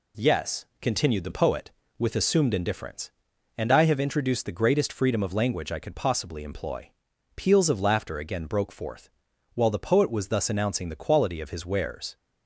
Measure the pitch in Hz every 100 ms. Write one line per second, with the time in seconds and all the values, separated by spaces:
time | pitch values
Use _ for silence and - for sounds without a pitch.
0 | _ 104 127 101 - - - _ 127 107
1 | 147 104 85 - 160 78 - _ _ _
2 | 117 110 - 165 135 98 87 - - -
3 | - _ _ _ _ - 113 139 160 135
4 | 139 147 131 123 - 87 113 143 139 -
5 | 131 113 98 98 123 90 78 78 - 87
6 | 135 123 87 78 73 71 78 62 - _
7 | _ _ _ - 190 196 165 107 101 107
8 | - 76 80 90 78 104 98 - 76 57
9 | - _ _ _ _ - 113 101 - 196
10 | 180 113 95 104 - 104 104 - 87 76
11 | - 151 101 82 76 85 87 98 65 -
12 | - - _ _